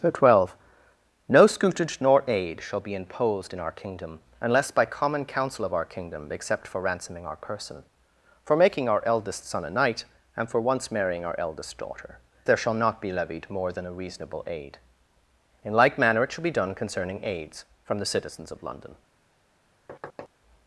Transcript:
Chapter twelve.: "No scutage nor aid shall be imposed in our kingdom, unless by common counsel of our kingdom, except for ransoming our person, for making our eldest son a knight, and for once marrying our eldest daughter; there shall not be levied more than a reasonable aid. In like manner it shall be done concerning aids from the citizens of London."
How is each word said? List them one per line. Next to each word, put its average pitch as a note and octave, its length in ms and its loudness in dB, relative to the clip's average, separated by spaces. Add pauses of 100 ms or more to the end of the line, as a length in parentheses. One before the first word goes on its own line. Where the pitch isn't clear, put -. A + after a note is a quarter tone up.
Chapter - 140 2
twelve.: G#2+ 380 6 (720)
"No D#3+ 160 12
scutage F3+ 560 0
nor C3+ 260 6
aid F#2 320 -2
shall - 200 -6
be G2+ 160 -8
imposed G2 580 -4
in F#2 60 -8
our E2 120 -4
kingdom, F2 500 -12 (200)
unless A#2+ 300 2
by - 120 2
common C#3+ 420 -2
counsel C3+ 380 -4
of F2+ 120 -4
our E2 100 -2
kingdom, E2 460 -12
except F2+ 360 -4
for F#2+ 140 -6
ransoming F2+ 420 -6
our D#2 120 -8
person, - 480 -12 (600)
for D3+ 120 4
making D#3+ 340 4
our G#2 160 2
eldest A2 420 -2
son F#2+ 160 -4
a D2+ 60 -6
knight, A#2 360 0 (300)
and A2+ 140 -4
for A#2+ 100 0
once B2+ 320 -2
marrying F#2 320 0
our E2+ 140 -4
eldest D#2+ 400 -8
daughter; - 400 -14 (300)
there A#2+ 100 6
shall A2+ 180 0
not A2 260 0
be G2 120 -4
levied E2 360 -4
more F#2 220 -4
than F2+ 160 -8
a F2+ 60 -10
reasonable F2+ 560 -10
aid. C#2+ 300 -10 (840)
In G#2+ 100 -6
like A2+ 260 6
manner A2+ 260 4
it C3+ 80 -4
shall E3 100 -10
be D#3+ 160 0
done F#2+ 160 0
concerning F#2+ 480 -6
aids E2 420 -8 (200)
from G#2 160 -4
the - 120 -4
citizens F2 380 -6
of - 140 -14
London." - 320 -12 (1700)